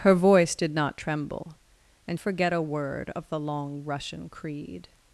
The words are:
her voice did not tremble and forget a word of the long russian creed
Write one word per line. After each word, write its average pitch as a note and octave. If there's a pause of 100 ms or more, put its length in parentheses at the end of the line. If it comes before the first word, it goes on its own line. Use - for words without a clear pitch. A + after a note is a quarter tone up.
her F#3+
voice F3+
did D#3+
not D3+
tremble D3+ (540)
and E3+
forget F3+
a E3+
word D3
of D#3+
the D#3
long C#3+
russian D3
creed D#3 (260)